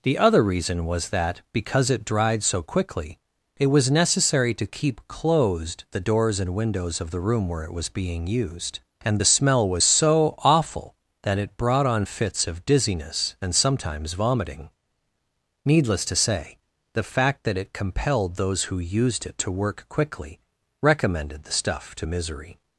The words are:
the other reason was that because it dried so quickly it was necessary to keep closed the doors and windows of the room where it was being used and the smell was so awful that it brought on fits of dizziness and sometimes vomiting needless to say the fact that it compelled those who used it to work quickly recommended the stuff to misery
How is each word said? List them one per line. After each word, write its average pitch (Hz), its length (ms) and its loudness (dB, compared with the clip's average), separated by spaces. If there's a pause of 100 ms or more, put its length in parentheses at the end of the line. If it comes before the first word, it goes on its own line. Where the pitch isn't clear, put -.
the 135 140 0
other 208 260 6
reason 90 420 0
was 85 240 -2
that 87 320 -2 (120)
because 127 380 0
it 110 140 -2
dried 110 380 0
so 90 200 0
quickly 87 560 -4 (380)
it 139 100 2
was 135 240 4
necessary 143 640 2
to 110 100 -4
keep - 420 -4
closed 101 840 0
the - 80 -4
doors 110 400 0
and 90 160 -2
windows 95 440 -2
of 82 120 -6
the 90 80 -4
room 101 280 0
where 82 160 -4
it 82 100 -10
was 85 160 -6
being 85 360 -4
used 92 540 -4 (220)
and 104 180 0
the 101 80 2
smell 131 420 4
was 90 160 -2
so 156 580 2
awful - 540 2 (300)
that 101 160 0
it 101 180 -6
brought 127 300 2
on 110 180 2
fits - 400 -4
of 85 180 -8
dizziness 95 800 0
and 90 140 -2
sometimes 80 580 0
vomiting 95 560 -2 (960)
needless 139 400 4
to - 100 -4
say - 420 -2 (360)
the 110 100 -2
fact 135 400 0
that 101 140 -2
it 95 160 -6
compelled 98 640 -2
those 95 300 0
who 95 120 -4
used 104 480 0
it - 140 -12
to 98 120 -2
work 98 380 -4
quickly 82 500 -4 (400)
recommended 85 640 0
the - 80 -12
stuff - 440 -4
to 80 100 -6
misery 80 560 -6 (200)